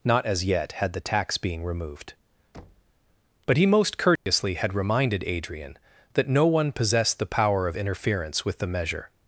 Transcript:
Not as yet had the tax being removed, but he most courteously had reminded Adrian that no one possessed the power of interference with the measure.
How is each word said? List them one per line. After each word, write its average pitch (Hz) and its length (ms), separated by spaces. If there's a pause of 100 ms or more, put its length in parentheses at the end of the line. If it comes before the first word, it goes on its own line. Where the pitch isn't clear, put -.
Not 120 220
as 92 180
yet 90 300
had 92 200
the 87 80
tax - 360
being 82 260
removed, 82 500 (1300)
but 127 100
he 185 100
most 208 320
courteously 101 560
had 98 180
reminded 104 540
Adrian 80 500 (360)
that 139 160
no 143 180
one 156 260
possessed 113 460
the 104 80
power 101 400
of 85 100
interference 98 720
with 95 140
the 98 80
measure. 85 420 (180)